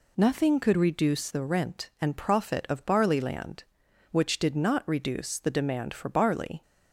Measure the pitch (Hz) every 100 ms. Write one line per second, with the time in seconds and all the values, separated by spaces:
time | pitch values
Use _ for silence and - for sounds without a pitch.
0 | _ - 220 262 311 294 226 180 175 160
1 | 151 143 - 143 135 180 135 - - _
2 | 151 143 - 208 - - - 139 - 202
3 | 214 143 131 143 - - - _ _ _
4 | _ 165 160 - 160 147 175 269 - 151
5 | 135 127 - - 156 143 143 127 120 -
6 | - 160 226 170 - 160 _ _ _